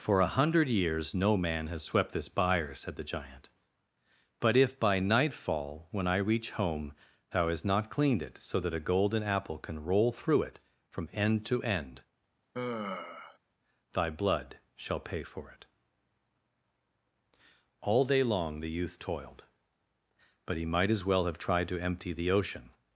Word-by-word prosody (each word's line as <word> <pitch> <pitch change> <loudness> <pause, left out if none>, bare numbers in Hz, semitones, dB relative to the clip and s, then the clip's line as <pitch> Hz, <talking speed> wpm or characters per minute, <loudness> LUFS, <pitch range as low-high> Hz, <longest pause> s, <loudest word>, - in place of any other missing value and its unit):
'For 100 -3 +3
a 95 - +7
hundred 155 - +4
years 80 -8 0
no 100 +3 +3
man 80 -3 -1
has 80 -1 -6
swept - - +1
this - - -4
byre,' 90 -6 +1
said 70 - -9
the - - -7
giant, - - -9 0.9
'but 115 +1 +4
if 135 0 +5
by 100 -4 +4
nightfall, 95 - 0
when 95 -3 -2
I 90 - +3
reach 110 +4 +1
home, 75 -3 -2 0.4
thou 85 -1 +1
hast 85 -1 -2
not 100 +2 +1
cleaned 140 - +2
it - - -13
so - - -2
that 90 -1 -2
a 80 - -1
golden 100 +7 +2
apple 100 -6 -2
can 80 -1 -9
roll 105 +7 +4
through 120 - +2
it - - -8 0.3
from 80 - -7
end 105 +1 +1
to 125 +1 0
end, 75 - -3 1.9
thy 85 -2 +1
blood 95 +5 -1 0.2
shall - - -4
pay - - -6
for - - -12
it.' - - -20 2.2
All 120 +6 +4
day 135 0 +4
long 85 -9 -1
the 80 +1 -5
youth 85 +1 -5
toiled, - - -8 1.0
but - - -3
he 80 - -4
might 85 +5 +2
as 105 -4 +1
well 95 -2 +3
have 85 -2 -3
tried 90 -2 +1
to 90 - -3
empty 90 0 -3
the 85 +2 -1
ocean. 95 -11 0
90 Hz, 160 wpm, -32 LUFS, 80-110 Hz, 2.2 s, a